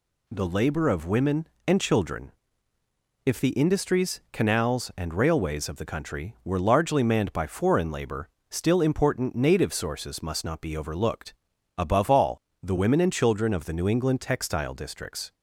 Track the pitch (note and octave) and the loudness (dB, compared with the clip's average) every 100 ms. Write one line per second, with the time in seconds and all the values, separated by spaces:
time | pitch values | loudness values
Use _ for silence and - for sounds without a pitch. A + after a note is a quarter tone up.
0 | _ _ _ F#2+ F#2 F#2+ C3 D#3 D#3 F#2 | _ _ _ -6 -2 0 0 2 0 0
1 | D#2+ A2 C#3+ D3+ D#3+ _ - F#3+ - B2+ | 0 0 2 0 -4 _ 0 0 2 2
2 | D#2 A#1+ B1+ _ _ _ _ _ _ _ | 2 -8 -12 _ _ _ _ _ _ _
3 | _ _ - A#2+ C3 B2 D#3 F#3+ - F#3 | _ _ -4 0 -2 2 2 2 0 0
4 | F#3 - _ - G#2+ A2+ A#2 B2 - - | 0 -6 _ -2 2 4 2 0 -4 -6
5 | F2 E2+ C#3+ D#3+ E2+ D2 - D2+ D#2+ D#2+ | -4 2 2 2 0 -4 -6 -8 -8 -8
6 | - D2 F2 - E2+ F#2 F#2+ C3 E3+ D3+ | -8 -8 -8 -10 -4 0 4 4 2 0
7 | A#2 A2 F#2+ - D#2+ - F3+ C#3+ E2 D2 | 2 2 0 -2 -6 -2 2 2 0 -6
8 | C#2 C#2 - _ _ - D#3+ F3+ D#3+ D3 | -8 -10 -12 _ _ -4 0 2 2 2
9 | D3 - B2+ A2+ C#3 F#3 C#3 - E2+ C#2+ | 0 0 -4 0 4 4 2 -2 -6 -6
10 | C#2+ - D#2+ D#2 E2 D#2+ D#2+ D#2 D#2 D#2+ | -10 -8 -6 -6 -6 -8 -6 -6 -6 -2
11 | A2 - - _ _ _ _ - D#2+ G2 | -2 -2 -14 _ _ _ _ -6 2 2
12 | G#2 C3+ D2+ B1+ _ _ F#2 F2+ G2+ D3 | 4 4 4 -2 _ _ -2 2 4 4
13 | F3+ - A#2+ G#2 A2+ G2 - D#2+ F#2+ A#2+ | 2 2 2 2 0 -2 -4 -2 0 2
14 | C3 C3 - C3 - D#2+ C2+ C2+ D2 - | 0 -2 -2 -4 -2 -4 -4 -8 -12 -10
15 | - - - _ | -12 -10 -12 _